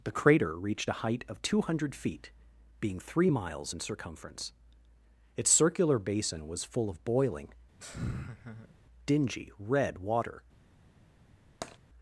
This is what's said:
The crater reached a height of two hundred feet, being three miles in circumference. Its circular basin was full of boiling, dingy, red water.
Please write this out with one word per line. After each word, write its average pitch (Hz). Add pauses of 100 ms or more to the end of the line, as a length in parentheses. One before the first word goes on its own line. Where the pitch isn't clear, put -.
The -
crater 104
reached 101
a 107
height 113
of -
two 214
hundred 151
feet, - (480)
being 92
three 180
miles 87
in 85
circumference. - (840)
Its 120
circular 156
basin 95
was 85
full 113
of 80
boiling, 117 (1500)
dingy, 143
red 104
water. 110 (1600)